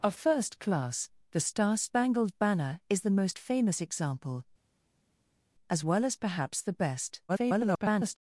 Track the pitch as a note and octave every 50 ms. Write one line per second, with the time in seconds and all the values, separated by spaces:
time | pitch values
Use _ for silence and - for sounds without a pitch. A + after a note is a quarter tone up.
0 | - G#3 - - - D#4+ D#4 C#4 G#3+ - - _ - G#3 F#3 D3 B2+ B2 B2 -
1 | - - - - - _ - D#3 - - - - G#3 G#3 A3 A3 - - - A#3+
2 | B3 B3+ A#3+ A#3+ A3+ G3 - _ G#3 G#3 G3+ E3+ C#3+ C3+ D3 F3 _ _ G3+ F#3
3 | - G#3+ G3 G3 G3 F#3 - - - - B3+ B3+ A#3+ G#3 E3 - E3+ - - -
4 | E3 C#3+ C3+ C3 - C3+ B2+ B2 B2 _ - _ _ _ _ _ _ _ _ _
5 | _ _ _ _ _ _ _ _ _ _ _ _ _ _ F3+ D#3 D3+ D#3 F3 G#3+
6 | B3 C4 - - - G3+ F3 F3 C#3 - - - - G#3 F3 - F#3 C#3+ C3 C3
7 | - - - - _ - F#3 G3+ A#3+ B3 A#3 G#3+ A#3+ G#3 F3+ - - G#3+ G#3+ G#3
8 | A3 F#3+ - _ _